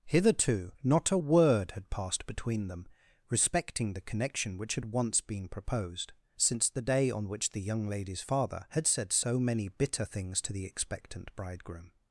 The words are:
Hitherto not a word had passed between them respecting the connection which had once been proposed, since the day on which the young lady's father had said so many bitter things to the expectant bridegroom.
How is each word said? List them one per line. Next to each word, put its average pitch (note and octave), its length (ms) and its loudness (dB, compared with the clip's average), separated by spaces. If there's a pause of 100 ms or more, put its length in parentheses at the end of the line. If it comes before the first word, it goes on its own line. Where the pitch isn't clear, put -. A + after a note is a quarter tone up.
Hitherto C3+ 680 4 (100)
not C#3 280 6
a G3 60 4
word D3 560 6
had - 180 -12
passed - 360 -4
between G#2+ 420 -4
them F2 200 -10 (400)
respecting A#2 640 0
the F#2+ 60 -6
connection G#2+ 580 -4
which A2 160 -6
had A#2+ 120 -4
once A#2 340 0
been G2 280 -6
proposed, G2 640 -6 (240)
since - 320 0
the C3+ 140 -4
day C3 280 2
on G#2 180 -2
which G#2+ 220 -4
the G#2 120 -6
young G#2+ 260 -2
lady's G2 340 -4
father A2 500 -2
had D#3+ 160 0
said - 260 0
so B2 260 2
many A#2 300 0
bitter - 360 -2
things F#2+ 380 -4
to - 120 -8
the G2 120 -4
expectant - 680 -8
bridegroom. F2 580 -10 (180)